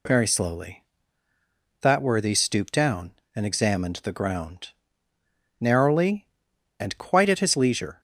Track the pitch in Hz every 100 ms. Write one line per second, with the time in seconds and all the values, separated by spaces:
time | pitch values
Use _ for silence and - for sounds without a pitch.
0 | - 127 107 - 90 85 87 - _ _
1 | _ _ _ _ _ _ _ _ 139 139
2 | 135 113 104 101 - 107 95 - 147 92
3 | 90 _ _ - 104 - 107 95 90 90
4 | - - 95 92 80 87 - _ _ _
5 | _ _ _ _ _ _ 117 123 143 151
6 | 185 208 _ _ _ _ _ _ 101 -
7 | - 180 196 190 190 135 127 120 - -